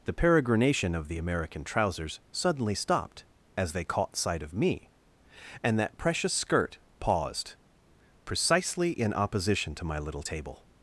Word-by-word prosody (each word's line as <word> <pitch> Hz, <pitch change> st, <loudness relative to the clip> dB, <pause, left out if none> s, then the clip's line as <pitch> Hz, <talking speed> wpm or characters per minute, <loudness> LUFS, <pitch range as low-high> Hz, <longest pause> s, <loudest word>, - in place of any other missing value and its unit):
The -, -, -3 dB
peregrination 125 Hz, -, +4 dB
of 80 Hz, -2 st, -7 dB
the 85 Hz, -1 st, -5 dB
American 85 Hz, -1 st, -4 dB
trousers 80 Hz, -2 st, -1 dB
suddenly 135 Hz, -, +1 dB
stopped -, -, -1 dB, 0.3 s
as 95 Hz, -4 st, -1 dB
they 90 Hz, -, -3 dB
caught -, -, -2 dB
sight 85 Hz, -2 st, 0 dB
of 75 Hz, 0 st, -11 dB
me, -, -, 0 dB, 0.7 s
and 110 Hz, -2 st, +2 dB
that 105 Hz, -, -2 dB
precious 170 Hz, +3 st, +1 dB
skirt -, -, +2 dB, 0.2 s
paused, -, -, -1 dB, 0.7 s
precisely 175 Hz, -1 st, +2 dB
in 110 Hz, -3 st, +1 dB
opposition 100 Hz, -5 st, 0 dB
to 85 Hz, -, -9 dB
my 75 Hz, -2 st, -3 dB
little 75 Hz, -1 st, -7 dB
table. 75 Hz, -4 st, -9 dB
100 Hz, 145 wpm, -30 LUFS, 80-130 Hz, 0.7 s, peregrination